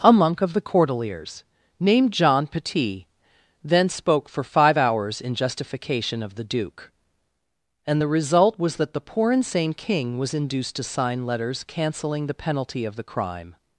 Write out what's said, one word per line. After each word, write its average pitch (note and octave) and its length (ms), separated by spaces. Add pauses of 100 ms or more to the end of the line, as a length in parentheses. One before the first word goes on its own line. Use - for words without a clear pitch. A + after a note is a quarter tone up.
A A3 80
monk F3 300
of F3+ 120
the G3+ 80
Cordeliers, A#2 800 (360)
named A3+ 320
John D3 360
Petit, A2 580 (580)
then F3 240
spoke D#3 420
for - 140
five D3+ 320
hours A2+ 460
in B2 140
justification B2+ 880
of G2+ 100
the A2 100
duke, G#2+ 480 (920)
and D3+ 160
the D3+ 80
result E3 500
was E3+ 200
that D3+ 160
the C#3+ 80
poor A3+ 320
insane E3+ 400
king B2 440
was C3 160
induced C#3 440
to C3 60
sign B2 420
letters A#2+ 400
cancelling D3+ 640
the C#3+ 60
penalty C3+ 520
of G#2+ 100
the A2+ 80
crime. F2 520 (240)